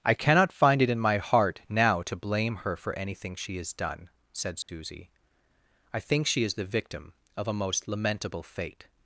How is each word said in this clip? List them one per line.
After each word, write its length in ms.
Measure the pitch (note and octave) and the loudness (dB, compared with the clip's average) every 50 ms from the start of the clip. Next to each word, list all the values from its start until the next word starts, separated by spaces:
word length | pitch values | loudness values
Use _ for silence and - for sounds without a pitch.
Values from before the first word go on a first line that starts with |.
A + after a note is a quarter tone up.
| _ | _
"I 120 | A#2+ A2+ | 2 2
cannot 360 | - - C#3+ D#3 F3 F#3+ F3+ | 2 4 4 6 6 6 4
find 300 | - - D#3 C#3 C#3 C3+ | 4 4 6 6 6 6
it 80 | C3 A#2+ | 4 2
in 100 | A#2+ A#2 | 2 0
my 200 | A2+ G#2+ G#2+ G2+ | 2 0 0 0
heart 420 | - - - A#2 G#2 F#2 - - - _ | 0 4 4 6 6 4 0 -6 -10 _
now 320 | G#2 A2 A#2 A2+ G2 F2 | 2 4 4 4 4 0
to 140 | F2 - A#2 | -2 -6 -8
blame 500 | F2 - G2+ G#2 G#2+ A2 A#2 A2+ F2+ - | -8 -4 -2 -2 0 0 -2 -4 -4 -4
her 100 | G2+ F2 | -4 -4
for 220 | - - G#2 - | -4 -6 -8 -6
anything 380 | - G2 G2 F#2+ - - F#2+ F#2 | -6 -6 -8 -8 -8 -10 -10 -10
she 220 | - - - F#2+ | -8 -8 -6 -6
has 140 | F2+ E2+ - | -6 -6 -8
done," 380 | - - F#2+ D#2 D2+ D2+ F2 - _ _ _ _ _ | -6 -6 -6 -6 -6 -10 -14 -20 _ _ _ _ _
said 240 | - - F#2+ F2+ | -8 -6 -6 -6
Susie. 540 | - - - F2+ D#2+ D#2+ - D#2 D#2+ E2+ _ _ _ _ _ _ _ _ _ _ _ _ _ _ _ _ _ - | -8 -10 -10 -10 -12 -10 -12 -14 -14 -18 _ _ _ _ _ _ _ _ _ _ _ _ _ _ _ _ _ -8
"I 60 | A2 | -8
think 260 | - - D3 D3 D3+ | -2 0 0 0 2
she 180 | - - - A#2 | 0 0 0 0
is 120 | G#2 - | 0 -2
the 100 | - G2 | -4 -6
victim 480 | F#2+ G#2 A2 - _ - D2+ D#2 D#2+ _ _ _ _ _ | -2 -2 -4 -4 _ -12 -12 -12 -16 _ _ _ _ _
of 100 | - G#2 | -6 -4
a 60 | A2 G#2+ | -2 -2
most 340 | G#2 G2+ F#2+ F#2+ - - | -2 -2 -2 -2 -4 -4
lamentable 540 | - G#2+ G#2 G#2+ G#2+ G#2+ G2+ - F#2+ - E2+ | -4 -4 -2 0 -2 -2 -2 -6 -8 -8 -8
fate. 460 | E2 - _ - F2+ D2+ - _ - _ _ _ _ | -12 -10 _ -8 -8 -8 -10 _ -20 _ _ _ _